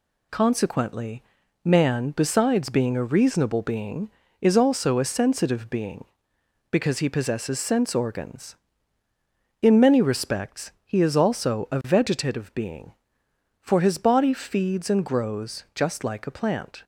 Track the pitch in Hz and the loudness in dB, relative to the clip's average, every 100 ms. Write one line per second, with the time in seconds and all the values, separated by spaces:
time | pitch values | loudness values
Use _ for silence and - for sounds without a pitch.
0 | _ _ _ - 226 240 196 - 117 117 | _ _ _ 0 0 2 0 -2 -4 -6
1 | 113 117 _ _ _ _ 175 175 147 120 | -10 -12 _ _ _ _ 2 4 4 0
2 | 127 147 151 - 240 233 139 139 127 123 | -2 -2 2 2 2 0 0 0 0 -2
3 | 120 165 262 185 123 113 110 110 104 139 | 0 2 2 2 0 -2 -2 -6 -6 -8
4 | 214 _ _ _ 185 202 262 254 143 123 | -10 _ _ _ 2 4 2 0 0 0
5 | 135 - 247 254 143 120 113 117 104 87 | 0 0 0 0 -2 -2 -4 -8 -8 -12
6 | - _ _ _ _ _ _ 165 156 131 | -18 _ _ _ _ _ _ -2 0 -2
7 | 147 147 127 113 - 135 - 233 240 123 | -2 -2 -2 -4 -4 -6 -2 0 0 -2
8 | 120 107 78 - - - _ _ _ _ | -4 -6 -12 -14 -20 -20 _ _ _ _
9 | _ _ _ _ _ _ 226 220 262 277 | _ _ _ _ _ _ 6 8 8 6
10 | 151 123 - 104 101 - - _ _ 196 | 4 0 -4 -6 -6 -12 -18 _ _ 0
11 | 165 147 180 240 - 110 - 135 127 185 | 2 4 2 2 -2 -2 -4 -6 0 2
12 | 240 175 139 117 101 - 104 78 - _ | 2 -2 -4 -6 -8 -8 -8 -10 -16 _
13 | _ _ _ _ _ _ - 185 190 175 | _ _ _ _ _ _ 0 2 2 2
14 | 226 254 277 262 - 202 185 190 175 202 | 2 4 2 -2 -4 -2 -2 -4 0 -2
15 | 180 127 110 107 110 - _ - 147 - | 0 -2 -2 -6 -8 -14 _ -2 -2 -2
16 | 117 107 - - 226 135 - - | -6 -6 -10 -6 -4 -4 -8 -18